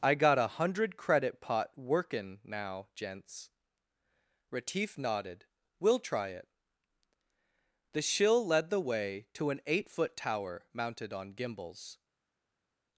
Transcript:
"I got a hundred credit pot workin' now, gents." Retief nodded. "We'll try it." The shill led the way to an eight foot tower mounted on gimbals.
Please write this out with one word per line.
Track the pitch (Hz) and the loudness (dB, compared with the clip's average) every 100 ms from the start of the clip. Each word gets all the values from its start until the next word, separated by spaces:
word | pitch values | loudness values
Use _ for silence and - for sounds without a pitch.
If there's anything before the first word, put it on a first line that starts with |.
"I | 135 | 4
got | 143 151 135 | 6 6 6
a | 113 | 2
hundred | - 175 190 220 - | 0 0 2 -2 -2
credit | - 151 131 - | 2 4 4 -4
pot | - 113 - - | -2 -2 -2 -10
workin' | 127 165 175 117 98 98 | 0 0 2 -6 -6 -14
now, | 101 104 101 95 101 | -10 -8 -6 -8 -10
gents." | - 101 95 - - - _ _ _ _ _ _ _ _ _ _ | -8 -8 -8 -14 -16 -16 _ _ _ _ _ _ _ _ _ _
Retief | 127 - 190 208 - | -8 -4 -2 -4 -4
nodded. | 127 104 95 90 _ _ _ _ | -2 -2 -4 -14 _ _ _ _
"We'll | 190 247 | 2 2
try | - 110 98 | 0 -2 -2
it." | 90 - _ _ _ _ _ _ _ _ _ _ _ _ _ _ | -8 -16 _ _ _ _ _ _ _ _ _ _ _ _ _ _
The | 151 | -2
shill | - - 208 233 | 0 4 6 6
led | 208 160 165 | 6 2 4
the | 202 | -2
way | 143 113 101 98 - | 0 0 0 -4 -10
to | - 151 | -4 -2
an | 139 | -2
eight | - 170 - | 0 -2 -2
foot | - 156 - | -2 -2 0
tower | 135 107 95 87 _ | -4 -2 -4 -8 _
mounted | 117 117 113 107 | -4 -4 -4 -8
on | 98 98 | -8 -8
gimbals. | 98 123 101 85 90 - - _ _ _ _ _ _ _ _ _ | -6 -6 -6 -10 -12 -16 -18 _ _ _ _ _ _ _ _ _